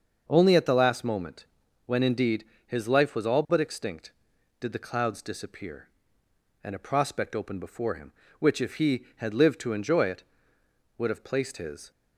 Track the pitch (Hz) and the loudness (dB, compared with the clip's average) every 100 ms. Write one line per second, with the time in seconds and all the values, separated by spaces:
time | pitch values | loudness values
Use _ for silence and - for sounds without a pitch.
0 | _ _ - 151 190 175 - 127 127 120 | _ _ 2 4 6 6 4 4 4 2
1 | 120 104 82 - - _ _ _ - 123 | -4 -4 -6 -12 -20 _ _ _ -4 0
2 | 127 120 120 110 - _ _ 123 110 135 | 2 2 0 0 -6 _ _ -6 2 2
3 | 143 117 107 131 151 170 156 - 110 82 | 2 0 0 0 2 0 0 -6 -8 -10
4 | - _ _ _ _ _ 120 110 - 120 | -18 _ _ _ _ _ -8 -8 -6 -2
5 | 120 101 - 98 101 - 92 71 - _ | -2 -4 -12 -12 -12 -12 -14 -14 -20 _
6 | _ _ _ _ _ _ 101 98 - 139 | _ _ _ _ _ _ -12 -12 -2 0
7 | 139 - 104 110 98 98 87 - 117 80 | 0 -4 -4 -6 -8 -10 -10 -6 -4 -4
8 | 69 _ _ _ 151 - 120 - 156 127 | -10 _ _ _ 2 2 -6 -2 -2 -2
9 | - _ 113 107 156 - 123 107 104 165 | -6 _ -6 4 4 4 -6 -4 0 2
10 | 101 92 _ _ _ _ _ _ _ - | 2 -4 _ _ _ _ _ _ _ -6
11 | 117 107 - 135 127 - 82 71 - _ | -6 -6 -4 -4 -4 -8 -10 -10 -18 _
12 | _ | _